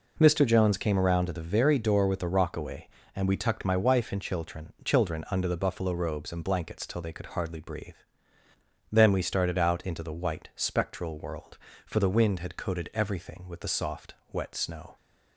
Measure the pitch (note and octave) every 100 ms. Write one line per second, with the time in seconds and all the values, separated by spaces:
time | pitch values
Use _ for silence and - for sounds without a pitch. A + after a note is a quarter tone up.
0 | _ - D#3 - B2+ A2+ G#2+ G2+ G#2+ G2
1 | F#2 F2+ F2+ E2 E2 G2+ C#3+ C#3+ G#2+ G2+
2 | G2 F#2 F2 F#2+ F2 E2+ D2 C#2+ - -
3 | - - F#2+ F#2+ A#2+ - F#2+ F#2 A2+ C3
4 | - G2+ - F2 D#2+ E2 D#2+ _ - C3+
5 | G2 D#2+ - F#2+ F2 F2 G2 - F#2+ F2
6 | E2+ D2+ D2 E2+ E2 F#2 E2 - - F2
7 | E2 - - - E2 D#2+ D#2 D2+ - -
8 | _ _ _ _ _ _ _ _ _ A2
9 | A2 F#2+ F2 F#2+ F2+ F2 E2+ F2 F#2+ E2
10 | D#2+ D#2+ F2 D#2+ - - - - - -
11 | E2+ D#2 D2+ D#2 - - - - - -
12 | F#2+ G#2 A2 F2+ D#2 - - F2 E2 A2
13 | G#2 F#2+ - - F2+ E2+ - - D#2+ D2+
14 | - - _ F#2 D2+ - - D#2+ D#2+ -
15 | _ _ _